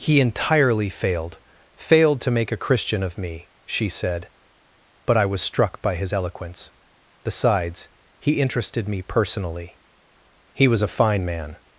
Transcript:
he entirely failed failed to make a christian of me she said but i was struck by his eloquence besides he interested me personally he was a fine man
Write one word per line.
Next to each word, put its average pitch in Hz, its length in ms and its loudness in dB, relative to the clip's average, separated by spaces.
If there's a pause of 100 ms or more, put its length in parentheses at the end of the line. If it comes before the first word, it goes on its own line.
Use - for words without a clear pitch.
he 151 180 4
entirely 123 680 2
failed 87 480 -4 (380)
failed 156 460 4
to 127 100 0
make 117 200 0
a 107 120 -6
christian 110 400 0
of 92 160 -6
me 85 320 -8 (160)
she - 200 -4
said 87 420 -2 (760)
but 117 100 4
i 107 120 4
was 98 160 0
struck - 400 0
by 95 140 -2
his 92 180 -2
eloquence 90 580 -6 (500)
besides 98 680 0 (280)
he 147 220 0
interested 120 480 -2
me 101 140 -4
personally 87 760 -4 (760)
he 135 140 4
was 113 140 4
a 101 140 -2
fine 104 300 2
man 82 320 -6 (220)